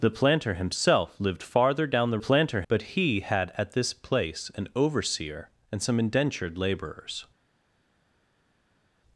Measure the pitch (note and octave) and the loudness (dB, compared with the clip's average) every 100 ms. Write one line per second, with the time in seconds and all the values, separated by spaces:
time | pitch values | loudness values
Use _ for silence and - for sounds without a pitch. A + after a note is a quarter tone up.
0 | A2+ - C3+ D#3 A#2 F2 F2+ - - C3+ | 2 2 2 2 0 -2 -4 0 4 4
1 | E2+ - G2+ F2 - B2 C3 C#3+ D3+ B2+ | 2 -2 -2 -2 0 4 4 2 0 2
2 | A#2+ A2+ - C#3 D#3+ G#2+ F2 G#2+ - - | 2 0 2 4 4 -2 0 0 0 -2
3 | F3 G2+ - G2+ F2+ - G2+ B2+ A#2+ - | 0 0 0 -2 -2 -4 -2 -2 -2 -6
4 | - C3 E2 D2+ - - G2 B2 D3+ C#3 | -2 -2 -2 -6 -12 -8 -6 0 0 0
5 | - - D2+ D2+ - _ _ G#2 - A#2 | -4 -6 -8 -10 -14 _ _ -6 -2 0
6 | A2+ C3 C#3+ - F2+ E2+ F#2+ F#2+ D#2 - | 2 0 0 -2 -8 -4 -2 -2 -6 -12
7 | - - - _ _ _ _ _ _ _ | -14 -14 -16 _ _ _ _ _ _ _
8 | _ _ _ _ _ _ _ _ _ _ | _ _ _ _ _ _ _ _ _ _
9 | _ | _